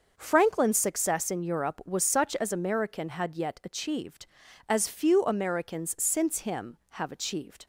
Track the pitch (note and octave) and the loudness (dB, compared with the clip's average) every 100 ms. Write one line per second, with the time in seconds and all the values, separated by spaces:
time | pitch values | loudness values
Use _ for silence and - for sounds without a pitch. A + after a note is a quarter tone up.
0 | _ _ - D#4 G#4+ - A#3 A3 G3+ - | _ _ 4 6 6 4 2 2 0 -2
1 | - D#3+ - F3+ E3+ E3 C#3 - - F#3 | 0 0 -2 -4 -2 -2 -2 -6 -4 0
2 | - C4+ - - A3 F#3 F3+ A3 G#3 - | 2 2 0 -2 -2 -2 0 0 -2 -4
3 | D#3+ D3 F3 D#3+ D#3 - E3+ - - D4 | -8 -4 -6 -2 -6 -6 -10 -8 -4 -4
4 | E2 - - _ - - - A3 - - | -6 -14 -20 _ -20 -20 0 0 0 2
5 | D4+ F#4 - G#3 F#3+ F3 - E3 E3 - | 6 6 4 0 0 -2 -2 -6 -6 -2
6 | - D#4 D#4+ - A3 D3+ G#2+ C3 _ - | 0 2 0 0 -4 -6 -8 -16 _ -8
7 | D#3+ - - F3+ - - | -6 -4 -6 -6 -8 -16